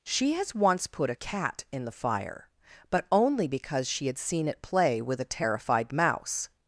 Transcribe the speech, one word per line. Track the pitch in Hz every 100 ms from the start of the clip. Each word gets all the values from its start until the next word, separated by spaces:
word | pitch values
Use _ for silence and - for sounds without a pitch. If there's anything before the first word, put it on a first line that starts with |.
She | - - 269
has | 330 392
once | 220 202 185 -
put | - 135
a |
cat | 120 - 202 147 - -
in | 135
the | 120
fire, | - 123 104 98 - - _ _ - _
but | 180 -
only | 196 247 277 156
because | 135 - 139 127
she | - 135
had | 127
seen | - 170 151
it | -
play | - 185 165 113
with | 117 127
a |
terrified | 127 - 113 110 - 117 113
mouse. | 143 170 - - - - _